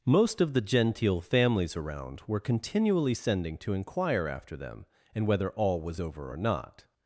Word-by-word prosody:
Most 210 - +5
of 165 -6 +2
the 130 - +3
genteel 115 -4 +2
families 105 -4 +3
around 70 -4 -8
were 105 -1 -2
continually 150 - +1
sending 95 -9 -2
to 105 - -4
inquire 95 - -1
after 70 -3 -9
them, - - -13 0.3
and 110 0 -2
whether 100 -3 +1
all 100 -5 0
was 80 +1 -7
over 75 -6 -7
or 70 - -10
not. - - -3
105 Hz, 170 wpm, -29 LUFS, 85-125 Hz, 0.3 s, Most